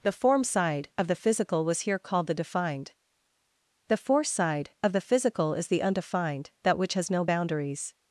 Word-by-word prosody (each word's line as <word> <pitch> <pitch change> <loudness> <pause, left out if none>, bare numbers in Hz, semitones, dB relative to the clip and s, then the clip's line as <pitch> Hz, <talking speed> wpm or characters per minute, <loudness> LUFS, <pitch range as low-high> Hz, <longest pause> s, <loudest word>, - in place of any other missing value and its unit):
The 200 - +3
form 260 +6 +4
side 165 - 0
of 195 -3 0
the 180 - +1
physical 195 -4 +1
was 165 +1 0
here 195 -2 -1
called 180 -2 -1
the 165 - +1
defined. 165 -3 -4 0.9
The 220 - +3
force 280 +6 +2
side 155 -6 -1
of 210 -1 +2
the 195 - +2
physical 230 -9 +1
is 170 -1 -3
the 175 -1 +1
undefined, 175 -6 -2
that 180 -1 +4
which 185 -1 0
has 185 -2 -1
no 175 -1 +1
boundaries. 160 -5 -2
180 Hz, 185 wpm, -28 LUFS, 165-200 Hz, 0.9 s, form